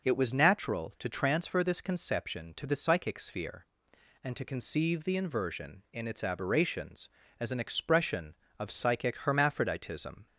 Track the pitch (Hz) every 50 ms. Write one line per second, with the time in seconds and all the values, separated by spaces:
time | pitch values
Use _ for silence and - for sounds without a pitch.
0 | _ 131 127 - 131 117 127 131 147 175 208 - - - 107 87 80 - - _
1 | - 120 - - - 135 147 170 - - - 180 180 175 175 - - - 185 175
2 | - - 110 87 - - - 85 80 82 82 - - 135 143 - - - 165 180
3 | - - - - - - - 95 82 76 - 90 - _ _ _ _ _ - _
4 | - - _ _ - 131 123 - 127 - 135 127 - - - 156 160 165 170 160
5 | 156 190 185 185 190 170 123 113 95 85 - - 78 71 78 92 _ _ - 120
6 | 113 113 110 - - 95 90 87 95 90 107 151 165 - - - 78 - - -
7 | - - _ _ - _ _ _ 120 - 127 123 117 - - - - - 160 170
8 | 156 - - 92 80 76 - _ _ _ _ - 107 104 - - - 120 120 -
9 | - 123 - - - 147 139 143 143 147 - - 120 95 85 85 - - 85 -
10 | - 71 - - - _ _